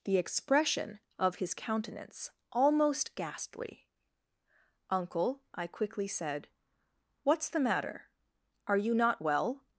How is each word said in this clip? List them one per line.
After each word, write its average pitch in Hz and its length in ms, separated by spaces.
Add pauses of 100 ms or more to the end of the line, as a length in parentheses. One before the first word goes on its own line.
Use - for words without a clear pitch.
The 190 140
expression - 800 (200)
of 185 160
his - 180
countenance - 760 (200)
almost 294 640
ghastly. - 720 (1000)
"Uncle," 190 520 (120)
I 175 140
quickly 208 400
said, 147 400 (760)
"What's 311 260
the 320 100
matter? 208 480 (580)
Are 202 120
you 220 160
not 233 280
well?" 160 420 (160)